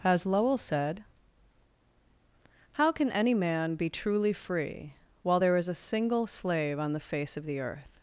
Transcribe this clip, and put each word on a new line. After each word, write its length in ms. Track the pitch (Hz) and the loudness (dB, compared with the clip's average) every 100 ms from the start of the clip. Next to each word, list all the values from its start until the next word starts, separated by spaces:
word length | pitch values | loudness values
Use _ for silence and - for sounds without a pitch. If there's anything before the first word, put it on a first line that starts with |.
As 220 | 185 180 | 4 2
Lowell 320 | 190 196 240 269 | 2 2 2 0
said 460 | - 147 147 190 - _ _ _ _ _ _ _ _ _ _ _ _ _ - _ _ | 0 0 0 -4 -12 _ _ _ _ _ _ _ _ _ _ _ _ _ -20 _ _
'How 180 | - 311 | 2 2
can 200 | 311 269 | 4 0
any 220 | 202 233 | 2 2
man 420 | 233 175 165 160 | 4 2 0 0
be 140 | 160 165 | -2 -2
truly 440 | - 208 208 208 | -2 0 2 0
free 640 | 202 - 175 143 - 147 - _ _ | -2 -4 -4 -4 -8 -14 -18 _ _
while 180 | 180 180 | 0 4
there 200 | 185 180 | 4 4
is 100 | 175 | 0
a 80 | |
single 520 | 170 - 220 226 233 226 | -6 -4 -2 0 0 -2
slave 520 | - 185 165 147 143 | -4 -2 0 0 -2
on 140 | 151 | -2
the 80 | 151 | -4
face 360 | - 151 143 147 | -4 -4 -4 -8
of 80 | |
the 140 | 151 139 | -6 -6
earth 300 | 127 143 - - | -6 -8 -16 -20